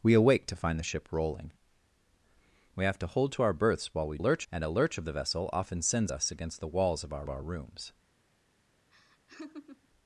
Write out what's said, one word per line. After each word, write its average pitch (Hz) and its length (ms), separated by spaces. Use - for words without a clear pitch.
We 113 100
awake 113 340
to - 80
find 82 240
the 82 40
ship - 280
rolling. 80 400
We 95 100
have 98 140
to 90 80
hold 139 260
to 131 100
our 104 100
berths 95 400
while 78 140
we 76 100
lurch, 117 340
and 82 140
a 78 40
lurch 123 280
of 85 80
the 80 80
vessel 82 400
often 87 300
sends 107 300
us 71 200
against - 300
the 80 80
walls 87 340
of 73 100
our 71 160
our 69 140
rooms. 76 500